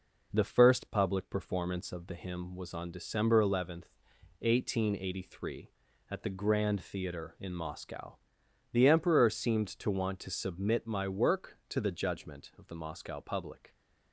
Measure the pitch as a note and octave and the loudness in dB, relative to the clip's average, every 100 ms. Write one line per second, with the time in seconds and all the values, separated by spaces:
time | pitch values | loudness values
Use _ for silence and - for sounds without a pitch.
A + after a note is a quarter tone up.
0 | _ _ _ G#2 G2+ - B2 B2 - A2 | _ _ _ 0 2 8 8 8 0 0
1 | F#2+ F#2+ - G2 - F#2 F2 F2+ - F2+ | 2 0 -2 -6 -2 -2 0 -2 -4 -10
2 | F2+ F2 F2+ F2+ F2+ F#2 F2+ E2+ F2 F2 | -8 -10 -6 -6 -6 -8 -8 -6 -8 -8
3 | - G#2+ A2+ A2+ G2+ F#2+ E2+ F2 - _ | -6 0 4 6 6 2 -2 -8 -12 _
4 | _ _ - _ A2+ B2 - A#2 G#2+ G2+ | _ _ -20 _ 2 2 2 0 0 0
5 | F#2+ F#2 - - E2 C#2 - _ _ _ | -4 -6 -8 -10 -8 -8 -14 _ _ _
6 | _ G2 G#2 F#2+ G2+ G#2+ G#2 G2+ - G2 | _ -6 -6 -2 2 2 2 0 -2 -6
7 | F#2 E2+ D#2+ - F#2+ F2+ D#2+ - - - | -4 -6 -10 -10 -8 -4 -6 -8 -12 -12
8 | - - _ _ _ _ _ A#2+ C3 D#3+ | -12 -16 _ _ _ _ _ 4 6 6
9 | F3 D#3 A#2+ - B2 A2 G#2 - - F#2+ | 4 4 4 2 0 0 0 -2 -2 0
10 | F#2 F#2+ - - G2 F2 G2+ A2+ A2+ G#2 | -2 -4 -8 -6 -6 -2 0 0 -2 -4
11 | G2 F#2+ B2+ F#3 - - _ C3 G2+ E2+ | -2 0 0 0 -6 -20 _ -2 -2 -2
12 | F#2 F2 - C#2+ - - F#2+ E2+ D#2 D#2 | -4 -4 -8 -14 -16 -20 -14 -8 -8 -8
13 | - D2 - G2 E2 - - _ _ _ | -8 -10 -6 -6 -6 -14 -18 _ _ _
14 | _ | _